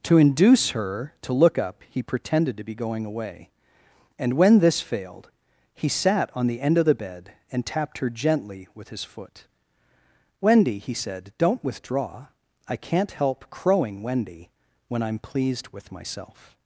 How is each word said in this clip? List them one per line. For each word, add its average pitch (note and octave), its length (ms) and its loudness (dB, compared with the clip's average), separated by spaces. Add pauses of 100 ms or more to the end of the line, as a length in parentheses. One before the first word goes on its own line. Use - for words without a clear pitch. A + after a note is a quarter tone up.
To E3+ 140 4
induce D#3 540 6
her G#2+ 500 -8
to - 120 -6
look D#3 240 6
up F#2+ 300 -6
he B2+ 160 -8
pretended C3+ 540 -2
to G#2 60 -12
be G#2+ 120 -10
going A2+ 300 -6
away, G#2 460 -12 (680)
and B2 160 -2
when F#3+ 240 8
this E3+ 240 4
failed F#2+ 480 -10 (460)
he - 120 -6
sat F#3 460 0
on B2 140 -2
the A#2+ 120 -2
end D3 180 2
of E3 80 2
the D3+ 100 4
bed F#2 380 -14 (180)
and B2+ 140 -6
tapped - 340 -8
her B2+ 100 -4
gently A2 640 -4
with G#2+ 160 -18
his G#2+ 140 -12
foot. - 420 -18 (960)
"Wendy," F#3+ 380 4
he A#2 160 -8
said, F#2+ 420 -10
"don't E3 260 0
withdraw. B2 600 -6 (420)
I B2 100 -6
can't F#3+ 340 -2
help - 400 -4
crowing, B2+ 500 -2
Wendy, G#2 480 -6 (380)
when A#2 160 -4
I'm A2 160 -4
pleased C3 480 -4
with - 240 -18
myself." - 720 -16